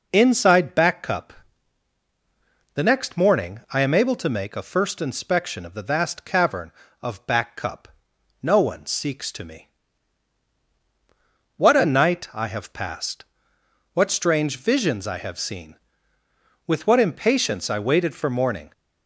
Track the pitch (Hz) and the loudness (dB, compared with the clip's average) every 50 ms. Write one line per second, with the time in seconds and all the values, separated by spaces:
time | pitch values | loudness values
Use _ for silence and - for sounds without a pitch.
0 | _ _ - 196 233 262 233 - - 196 175 185 170 - - - 160 175 - - | _ _ 4 4 6 6 4 4 6 6 6 6 4 2 0 2 2 2 0 -2
1 | - - 104 85 - _ - - - _ _ _ _ _ _ _ _ _ _ _ | -8 -6 -6 -6 -8 _ -20 -20 -20 _ _ _ _ _ _ _ _ _ _ _
2 | _ _ _ _ _ _ _ _ _ _ _ _ _ _ _ 143 151 214 262 - | _ _ _ _ _ _ _ _ _ _ _ _ _ _ _ -2 2 2 2 0
3 | - - - 170 180 208 185 120 90 85 98 117 - _ - 135 139 135 151 185 | -2 -10 -2 2 4 4 4 2 0 -6 -12 -16 -16 _ -2 0 0 2 2 2
4 | 247 262 247 - - 156 120 101 98 104 - 104 - - - 180 196 185 - - | 2 0 -2 -2 -4 -4 -2 -2 -4 -6 -8 -10 -12 -4 -2 -2 -2 -2 -4 -6
5 | 170 135 - - - - 185 175 175 - - 107 87 85 87 110 95 104 143 160 | -6 -6 -6 -8 -4 -2 -2 -2 -2 -4 -12 -12 -12 -10 -12 -10 -4 -4 -2 -2
6 | 170 - - - _ - - 185 175 160 - 90 85 - _ - - _ _ _ | -2 -4 -6 -14 _ -2 2 2 2 2 0 -6 -10 -10 _ -20 -20 _ _ _
7 | - 123 107 - _ - 123 117 117 - _ - - 101 - _ _ - _ _ | -10 -10 -10 -8 _ 0 0 0 0 0 _ -8 -6 -6 -8 _ _ -20 _ _
8 | _ _ _ _ _ _ _ _ - 147 196 214 160 110 80 78 78 - - - | _ _ _ _ _ _ _ _ 0 2 4 4 4 2 -2 -6 -10 -8 -8 -6
9 | - 147 135 139 - - - - 92 82 80 82 - _ _ _ _ _ _ _ | -6 -6 -8 -6 -12 -12 -12 -12 -14 -14 -16 -20 -20 _ _ _ _ _ _ _
10 | _ _ _ _ _ _ _ _ _ _ _ _ _ _ _ _ _ _ _ _ | _ _ _ _ _ _ _ _ _ _ _ _ _ _ _ _ _ _ _ _
11 | _ _ _ _ _ _ _ _ _ _ _ - 156 226 - 190 - 160 131 135 | _ _ _ _ _ _ _ _ _ _ _ 4 4 6 6 6 4 4 4 4
12 | 147 175 180 175 - - - 110 110 104 98 107 - - _ - 104 87 80 - | 4 4 2 -2 -8 -14 -8 -6 -6 -6 -6 -10 -10 -12 _ -8 -8 -8 -8 -10
13 | - - - _ - _ _ _ _ _ _ _ _ _ _ _ _ _ _ 175 | -10 -12 -12 _ -18 _ _ _ _ _ _ _ _ _ _ _ _ _ _ 0
14 | 196 196 - - - 175 160 151 151 147 - - - 220 262 285 226 170 120 101 | 0 0 -2 -2 0 0 0 2 0 -2 -4 -4 -2 -2 0 0 0 -2 -4 -4
15 | 95 104 92 87 - 98 87 - - - 104 90 82 78 78 _ _ _ _ _ | -6 -8 -8 -8 -8 -10 -10 -8 -10 -10 -10 -12 -14 -18 -20 _ _ _ _ _
16 | _ _ _ _ _ _ _ _ _ _ _ _ _ - 165 - - 208 233 254 | _ _ _ _ _ _ _ _ _ _ _ _ _ -4 -4 -2 2 2 4 4
17 | 226 175 - - - 220 269 - - - 113 87 - - 113 104 104 123 147 180 | 4 2 0 0 0 0 0 2 0 -2 -4 -6 -4 -4 -4 -2 0 2 2 2
18 | 170 160 135 - - 143 123 123 131 127 107 82 73 73 _ _ _ _ _ _ | 0 -2 -4 -4 -4 -2 0 0 0 0 -2 -4 -10 -16 _ _ _ _ _ _
19 | _ | _